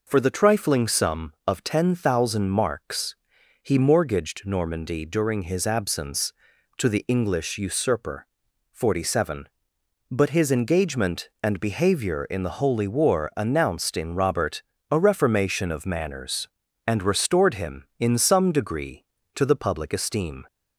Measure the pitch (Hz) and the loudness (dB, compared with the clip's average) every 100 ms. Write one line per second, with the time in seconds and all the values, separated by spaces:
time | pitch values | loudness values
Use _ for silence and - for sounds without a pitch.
0 | _ 139 123 - 208 208 - 131 113 - | _ 2 2 4 4 4 2 0 2 0
1 | 87 80 80 _ - 95 - 156 180 175 | 0 -2 -8 _ -4 -4 -2 0 2 2
2 | 147 123 120 107 98 98 95 73 _ - | 2 2 2 0 0 2 0 -4 _ -8
3 | - - _ _ _ _ - 135 135 160 | -8 -12 _ _ _ _ 0 2 6 4
4 | 151 95 80 - 98 95 85 82 80 80 | 4 -2 -2 -10 -4 -2 -2 -4 -6 -6
5 | 78 107 107 107 85 92 110 113 101 - | -4 -2 -2 -2 -4 -4 -2 -2 -2 -6
6 | 71 71 - _ _ _ _ - 127 104 | -6 -6 -6 _ _ _ _ -2 0 0
7 | - 123 107 85 - - 95 - - 117 | 0 0 0 -2 -4 -6 -4 -2 -2 -2
8 | - 69 - _ _ _ _ - 120 92 | -4 -12 -16 _ _ _ _ -2 0 0
9 | 80 120 92 71 69 _ _ _ _ _ | -2 -2 -2 -6 -12 _ _ _ _ _
10 | _ 123 143 160 147 127 117 175 190 131 | _ 0 2 2 2 2 2 2 2 0
11 | 92 85 - _ 110 98 107 95 180 175 | -2 -2 -10 _ -2 -2 -4 0 2 2
12 | 101 76 71 95 92 - 139 117 101 123 | -2 -4 -4 -4 -4 -2 0 0 0 2
13 | 151 87 76 - 107 151 143 82 - 92 | 2 2 -2 -4 0 0 0 -2 -4 -4
14 | 80 87 95 85 76 - _ _ _ 160 | -4 0 0 2 -2 -6 _ _ _ 2
15 | 202 196 131 107 95 - 92 78 95 85 | 2 4 2 4 2 -2 -4 -4 -4 -4
16 | 78 67 65 - - _ _ _ - 110 | -6 -8 -8 -8 -10 _ _ _ -2 0
17 | 92 95 - 175 190 104 82 67 - _ | 0 0 2 4 2 0 -10 -10 -18 _
18 | 120 120 - 190 185 151 110 80 67 64 | 0 2 4 4 4 2 -2 -6 -8 -12
19 | _ _ _ - 135 143 101 82 78 95 | _ _ _ -4 0 2 0 -4 -4 -4
20 | - 110 85 67 - _ _ | -4 -4 -4 -8 -16 _ _